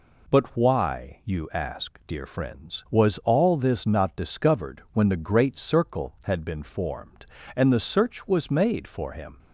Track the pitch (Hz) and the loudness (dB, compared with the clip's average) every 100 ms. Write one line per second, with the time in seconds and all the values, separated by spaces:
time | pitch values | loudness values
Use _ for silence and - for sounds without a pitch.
0 | _ _ - 139 123 - 120 131 85 64 | _ _ 2 2 2 2 4 4 0 -4
1 | 73 - - 92 76 85 71 - - - | -10 -14 -4 -4 -2 -4 -6 -8 -14 -16
2 | - 78 67 - 65 62 78 - - 110 | -10 -10 -8 -8 -10 -10 -14 -16 -2 2
3 | 107 - - 123 180 165 127 120 110 107 | 2 2 0 2 2 2 0 0 0 2
4 | 95 - 85 - 151 139 69 71 - 113 | 0 -2 -8 0 0 0 -4 -12 -6 2
5 | 104 90 78 107 135 - - 160 165 90 | 2 2 2 2 2 -2 0 0 0 -6
6 | 67 - - 90 80 78 71 - 85 62 | -8 -8 -4 -4 -4 -8 -8 -6 -6 -6
7 | 55 - - - - - 135 120 - 190 | -14 -20 -20 -20 -12 2 4 4 2 0
8 | 240 - - 180 - 143 220 185 - - | 0 -4 -2 -2 0 0 0 -2 -8 -10
9 | 69 76 71 - _ | -10 -10 -14 -18 _